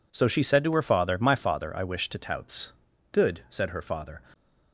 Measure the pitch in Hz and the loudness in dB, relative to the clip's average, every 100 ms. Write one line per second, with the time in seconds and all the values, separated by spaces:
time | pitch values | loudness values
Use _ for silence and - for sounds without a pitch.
0 | _ - 123 - 131 143 160 160 - 95 | _ 0 2 2 4 2 2 -2 2 2
1 | 90 92 123 135 95 76 78 85 92 90 | 4 2 2 2 0 -2 -4 -6 -6 -4
2 | - 101 - 80 - - - _ _ _ | -6 -8 -6 -6 -4 -8 -8 _ _ _
3 | _ - 147 85 - - 98 87 - 80 | _ 2 2 0 -12 -6 -4 -4 -6 -8
4 | 73 76 _ _ _ _ _ | -8 -16 _ _ _ _ _